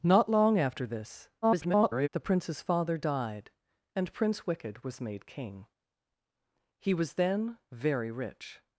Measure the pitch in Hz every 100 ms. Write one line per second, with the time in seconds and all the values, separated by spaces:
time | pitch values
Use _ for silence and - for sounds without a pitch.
0 | 170 190 226 214 214 208 139 - 120 110
1 | 107 - - _ 226 180 170 202 208 120
2 | 143 156 - 185 - 151 - 170 165 165
3 | 156 139 117 107 - _ _ _ _ -
4 | 185 - 220 214 - 165 110 104 131 -
5 | 120 101 - - 113 98 104 _ _ _
6 | _ _ _ _ _ _ _ _ 196 170
7 | 165 - 180 202 226 233 _ 120 143 135
8 | 113 117 113 - - - _